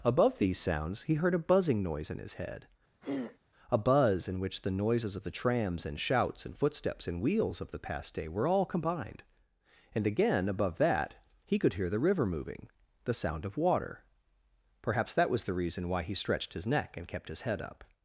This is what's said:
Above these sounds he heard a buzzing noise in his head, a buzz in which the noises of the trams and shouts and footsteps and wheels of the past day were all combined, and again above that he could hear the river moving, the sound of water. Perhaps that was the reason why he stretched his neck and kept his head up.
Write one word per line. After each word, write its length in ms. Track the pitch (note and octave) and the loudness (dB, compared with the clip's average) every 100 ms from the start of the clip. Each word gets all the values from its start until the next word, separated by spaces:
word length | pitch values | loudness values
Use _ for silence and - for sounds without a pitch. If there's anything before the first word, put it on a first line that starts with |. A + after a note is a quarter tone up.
Above 360 | A#2+ B2+ A#3 B3+ | 4 6 4 6
these 180 | G2 F#2 | 2 2
sounds 460 | - D2+ D#2 G2 | 0 0 0 -4
he 120 | - | -2
heard 200 | D#3 F3+ | 2 2
a 100 | F3 | 0
buzzing 380 | D#3 F#3 F3 A2 | 4 4 4 2
noise 260 | F#2 D2+ - | 0 -2 -4
in 80 | F#2 | -8
his 180 | - | -8
head, 320 | - F#2 - - _ _ _ - C#4 A#3+ - _ _ - | -8 -8 -8 -14 _ _ _ -6 -6 -6 -12 _ _ -2
a 60 | A#2 | 0
buzz 500 | A#2+ C#3 B2 F#2 F2+ | 4 6 6 2 -2
in 100 | F#2 | -4
which 240 | F#2+ - | -4 -4
the 100 | G2 | -2
noises 440 | F#2+ G#2 A#2 G#2+ | 0 2 0 -2
of 80 | G2 | -6
the 80 | - | -8
trams 560 | - B2 A#2+ G2+ F2 D#2 | -2 0 0 0 -2 -6
and 140 | D2 | -6
shouts 440 | - B2+ G2 - | 0 0 0 -4
and 140 | - - | -12 -2
footsteps 480 | D3 - - - - | -2 0 -6 -4 -6
and 160 | F2 | -2
wheels 400 | A#2+ G#3+ F#3 - | 0 2 0 -4
of 80 | - | -8
the 80 | C#2 | -8
past 360 | - D2 - | -6 -8 -6
day 140 | - D#2+ | -8 -6
were 200 | F2+ D3 | -2 0
all 180 | F#3+ F3+ | 0 0
combined, 560 | F#3 D#3 F3 G#2+ - _ _ _ _ _ _ _ | -2 -2 -4 -8 -12 _ _ _ _ _ _ _
and 140 | A2+ G#2 | 0 0
again 400 | G#2+ A3+ B2+ F#2+ | 4 4 4 0
above 300 | G2 G2 - | 0 0 2
that 400 | D#3+ F#2 - - _ _ | 2 2 -2 -10 _ _
he 160 | _ G#3 | _ 2
could 140 | D3 | 2
hear 160 | A2 F2 | 2 0
the 100 | G#2 | 2
river 260 | D#3+ F#3+ G#2 | 2 2 2
moving, 420 | D#2+ C2 - - _ _ _ | 0 -4 -10 -14 _ _ _
the 100 | - | -4
sound 320 | A#2 F2 D#2+ G2+ | -2 -2 -2 -4
of 100 | D3+ | 0
water. 460 | F3 C#3 - - _ _ _ _ _ _ _ _ | 2 2 -2 -10 _ _ _ _ _ _ _ _
Perhaps 320 | - A2+ G#2+ | 0 0 0
that 160 | - F3 | 0 2
was 140 | A#2 | 0
the 100 | - | 0
reason 340 | F2+ F2 F2 F2 | -2 -2 -2 -2
why 140 | F2+ | -2
he 120 | F2 G2 | -2 -4
stretched 380 | - F2+ - | 0 -2 -2
his 120 | F#2+ G2 | -6 -2
neck 300 | C#3+ - - | -2 -2 -10
and 120 | F2 | -8
kept 200 | F#2 - | -8 -8
his 140 | D#2+ | -8
head 200 | B2 G2+ | -4 -6
up. 220 | - - - _ | -6 -14 -20 _